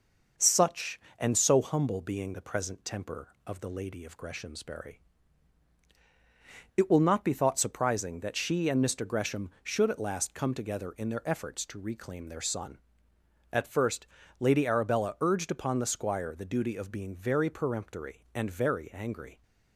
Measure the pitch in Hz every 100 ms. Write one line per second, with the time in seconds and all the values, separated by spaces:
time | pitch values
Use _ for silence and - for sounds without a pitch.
0 | _ _ _ _ - - 175 - - -
1 | - - 120 113 - 135 127 151 139 95
2 | 87 98 95 95 - 104 95 92 - 104
3 | 92 80 - _ - 98 95 92 98 90
4 | 80 - 85 80 82 78 - 80 - -
5 | _ _ _ _ _ _ _ _ _ _
6 | _ _ _ _ - - - - 190 160
7 | 160 202 190 135 131 - - - 123 110
8 | 95 85 104 - - 175 160 135 131 -
9 | 104 113 104 104 95 - - - 220 -
10 | 104 95 - - 135 127 104 101 92 -
11 | 110 117 - 160 - - - 104 101 113
12 | - 90 82 82 - 92 87 69 _ _
13 | _ _ _ _ _ 120 - 147 123 -
14 | - - - _ 127 139 131 113 110 117
15 | 104 - 165 190 165 156 131 127 120 -
16 | 107 98 85 82 95 123 117 98 98 104
17 | 95 90 104 143 160 156 143 117 104 87
18 | 71 - _ 120 107 87 135 101 78 95
19 | 113 101 69 - _ _ _